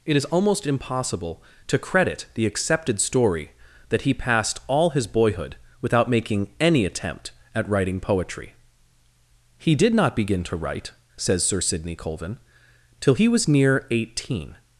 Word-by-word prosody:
It 155 - +1
is 140 0 +3
almost 195 +6 +1
impossible 130 - -4 0.2
to - - +2
credit - - 0
the 115 - 0
accepted 135 -1 0
story 95 - +1 0.4
that - - +1
he 135 - +2
passed 115 -6 0
all 155 +6 +3
his 140 -9 -1
boyhood 110 +1 0 0.3
without 120 0 +2
making 110 -4 -1
any 155 - +5
attempt - - -7 0.2
at 110 -2 -2
writing 95 -2 -1
poetry. 90 -2 -3 1.0
"He 160 -2 +2
did 225 +8 +4
not 210 -3 +3
begin 100 -5 -1
to 80 - -6
write," - - -7 0.2
says - - +1
Sir - - +2
Sidney 85 -1 -2
Colvin, 80 -1 -9 0.6
"till 140 - +4
he 215 +3 +4
was 235 -4 +3
near 135 -2 +4
eighteen." 115 0 -4
120 Hz, 150 wpm, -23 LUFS, 100-150 Hz, 1.0 s, any